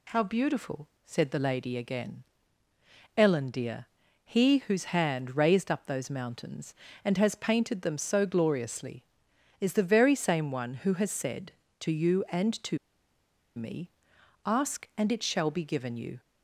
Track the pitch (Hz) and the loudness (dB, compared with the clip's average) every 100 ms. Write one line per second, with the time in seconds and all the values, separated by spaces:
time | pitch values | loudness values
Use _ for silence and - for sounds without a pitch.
0 | - 233 196 226 285 277 - 147 147 _ | -2 -2 0 0 0 0 -4 -10 -10 _
1 | _ - 143 151 135 131 123 123 120 127 | _ 0 0 2 0 -2 -4 -6 -4 -6
2 | 117 123 - _ _ _ _ _ _ - | -6 -12 -18 _ _ _ _ _ _ -20
3 | - - 208 160 131 127 117 113 120 _ | -6 4 6 4 -2 -4 -4 -6 -14 _
4 | _ _ _ 226 254 277 - 190 - 175 | _ _ _ 4 6 4 2 -2 0 0
5 | 156 131 127 135 151 190 - 156 - 135 | 0 -2 -4 2 6 4 2 -4 -2 -6
6 | 127 135 123 120 - - - - - - | -4 -6 -6 -8 -12 -12 -14 -18 -20 -6
7 | 202 185 214 - - 226 226 196 175 147 | -2 4 2 2 0 0 0 -2 -4 -4
8 | - 202 202 180 160 139 117 - 131 120 | 0 0 2 2 2 0 -4 -8 -12 -12
9 | _ _ _ _ _ _ 190 - 180 220 | _ _ _ _ _ _ 0 0 4 6
10 | 262 277 - 165 151 131 120 127 196 175 | 6 4 2 0 0 -4 -6 -2 -2 0
11 | 208 - 131 117 190 _ _ _ - 156 | -2 -2 -6 -6 -12 _ _ _ -4 0
12 | 170 185 - 175 214 - - 156 _ _ | 2 0 -2 -2 -2 -2 -6 -6 _ _
13 | _ _ _ _ _ 117 113 - 175 _ | _ _ _ _ _ -10 -8 -8 -10 _
14 | _ _ _ _ - 233 285 - - - | _ _ _ _ -2 0 -2 -6 -10 -2
15 | 214 233 - 190 156 160 151 147 123 117 | -2 0 -2 0 0 -2 -4 -4 -4 -8
16 | - 120 _ _ | -8 -12 _ _